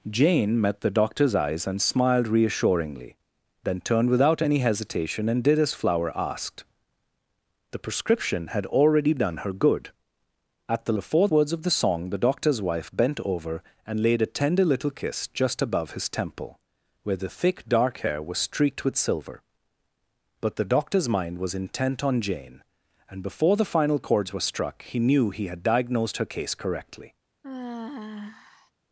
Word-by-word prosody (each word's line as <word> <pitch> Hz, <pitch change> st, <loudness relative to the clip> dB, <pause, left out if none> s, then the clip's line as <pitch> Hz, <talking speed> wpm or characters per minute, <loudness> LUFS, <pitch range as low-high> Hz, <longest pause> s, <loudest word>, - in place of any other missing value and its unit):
Jane 120 Hz, -, +3 dB
met 100 Hz, -1 st, 0 dB
the -, -, +1 dB
doctor's 110 Hz, +3 st, +2 dB
eyes 80 Hz, 0 st, -1 dB
and 95 Hz, +1 st, -3 dB
smiled 125 Hz, +1 st, +3 dB
reassuringly; 90 Hz, -, +1 dB, 0.5 s
then 90 Hz, 0 st, -3 dB
turned 115 Hz, +4 st, +2 dB
without 140 Hz, +6 st, +4 dB
any 145 Hz, -2 st, +3 dB
hesitation 110 Hz, -, -1 dB
and 120 Hz, +1 st, 0 dB
did 150 Hz, +2 st, +5 dB
as 150 Hz, -4 st, +2 dB
Flower 85 Hz, -1 st, 0 dB
asked. -, -, -5 dB, 1.1 s
The -, -, -8 dB
prescription 85 Hz, -2 st, -1 dB
had 100 Hz, -3 st, -3 dB
already 150 Hz, +3 st, +4 dB
done 100 Hz, -, -2 dB
her 95 Hz, +4 st, -5 dB
good. 95 Hz, -, +1 dB, 0.8 s
At 115 Hz, 0 st, -2 dB
the 110 Hz, -3 st, 0 dB
before 155 Hz, -, +2 dB
words 150 Hz, 0 st, +4 dB
of 160 Hz, -1 st, -3 dB
the 180 Hz, -, -1 dB
song 90 Hz, -, +2 dB
the 100 Hz, -, -4 dB
doctor's 130 Hz, +2 st, +1 dB
wife 85 Hz, -4 st, -3 dB
bent 130 Hz, +5 st, +1 dB
over 80 Hz, -4 st, -4 dB, 0.2 s
and 110 Hz, 0 st, -3 dB
laid 115 Hz, 0 st, +3 dB
a 110 Hz, -, -1 dB
tender 175 Hz, +7 st, +3 dB
little 145 Hz, -2 st, +1 dB
kiss -, -, -5 dB
just -, -, -1 dB
above -, -, -2 dB
his -, -, -3 dB
temple, -, -, -7 dB, 0.5 s
where 100 Hz, -2 st, -1 dB
the 95 Hz, 0 st, -6 dB
thick 180 Hz, -, -1 dB
dark 120 Hz, +1 st, +2 dB
hair 75 Hz, 0 st, -2 dB
was 90 Hz, +4 st, -5 dB
streaked 145 Hz, -2 st, 0 dB
with 135 Hz, -, -1 dB
silver. -, -, -1 dB, 1.0 s
But -, -, -3 dB
the -, -, 0 dB
doctor's 175 Hz, +3 st, +1 dB
mind 90 Hz, -6 st, -2 dB
was 95 Hz, 0 st, -4 dB
intent 130 Hz, +8 st, -3 dB
on 130 Hz, -4 st, +1 dB
Jane, 70 Hz, -, -7 dB, 0.4 s
and 95 Hz, -1 st, -11 dB
before 155 Hz, -, +2 dB
the 215 Hz, -2 st, 0 dB
final 150 Hz, -3 st, +2 dB
chords 100 Hz, -2 st, 0 dB
were 95 Hz, -, -1 dB
struck -, -, -5 dB
he 120 Hz, -, -6 dB
knew 125 Hz, -2 st, +3 dB
he 100 Hz, +1 st, -5 dB
had 90 Hz, -1 st, -10 dB
diagnosed 120 Hz, 0 st, +1 dB
her -, -, -1 dB
case -, -, -5 dB
correctly. -, -, -8 dB
115 Hz, 165 wpm, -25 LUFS, 95-140 Hz, 1.1 s, did